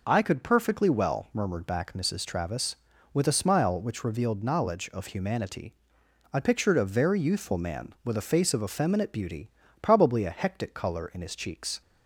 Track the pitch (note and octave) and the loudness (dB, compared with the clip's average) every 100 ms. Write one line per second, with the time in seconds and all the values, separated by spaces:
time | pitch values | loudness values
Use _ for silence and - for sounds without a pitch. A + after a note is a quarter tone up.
0 | - E3+ G#3+ C#3+ - A#3+ A#3 G#3+ G3+ A2 | 4 2 4 -2 2 2 2 2 2 4
1 | F2+ A#1 - A2 G2 E2+ E2 F2 F2 G2 | 2 0 -4 -4 -2 -4 -4 -4 -4 -6
2 | F2+ - - F#2 F2 A#2+ - - _ _ | -6 -6 -6 -4 -4 -4 -4 -6 _ _
3 | _ C#3 C#3+ C#3 F#3 F#3+ G#2 F2+ A#2 - | _ 0 2 2 4 4 4 0 -4 -4
4 | A#2+ A2 A#2+ G#2 A#2 E3 G2 F2 - F#2 | -4 0 0 0 0 0 -2 -4 -8 -10
5 | - G2 G2 A#2 F#2+ - - _ _ _ | -8 -6 -2 -2 -4 -8 -14 _ _ _
6 | _ _ _ C#3+ F3+ A#3+ - D#3+ F#2+ G#2+ | _ _ _ -2 0 2 4 4 4 2
7 | D#3+ G3+ D3 G3+ - F2+ F2 C2+ - - | 2 2 2 0 -2 -2 -2 -6 -10 -10
8 | B2 G#2+ - D#3+ F3+ A#2+ G#2 - D#3 G#3 | -4 -4 2 2 2 0 -2 -2 -2 0
9 | G#3 A2 F2+ D#2+ - _ _ _ - A3 | -2 -4 -6 -8 -12 _ _ _ 4 6
10 | D3+ A#2+ F#2 - F#3 _ - - F#2+ E2+ | 8 4 -2 -2 -4 _ -12 -4 -4 -4
11 | E2+ F2+ D#2+ - - D#2+ - - _ _ | -6 -8 -10 -8 -10 -8 -10 -10 _ _